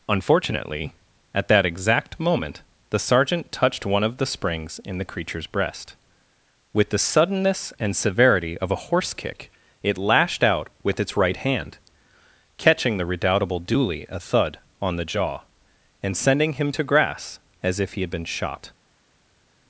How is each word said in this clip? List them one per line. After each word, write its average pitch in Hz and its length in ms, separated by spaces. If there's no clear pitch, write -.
Unfortunately, - 840
at 98 140
that 101 180
exact 92 540
moment 92 420
the 107 100
sergeant 139 520
touched - 340
one 101 180
of 117 140
the 135 80
springs 82 580
in 95 140
the 92 80
creature's 82 420
breast. - 480
With 104 160
the 104 80
suddenness 98 840
and 101 160
severity 95 640
of 90 120
a 95 200
horse 175 240
kick, - 360
it 98 160
lashed 117 460
out 92 260
with 98 160
its - 180
right 92 200
hand, 135 400
catching 127 400
the 90 80
redoubtable 92 540
Dooley 87 500
a 87 100
thud 87 400
on 90 160
the 85 80
jaw, 85 340
and 98 140
sending 147 360
him 143 200
to 147 120
grass 135 540
as 92 180
if 98 140
he 95 80
had 87 80
been 85 160
shot. - 420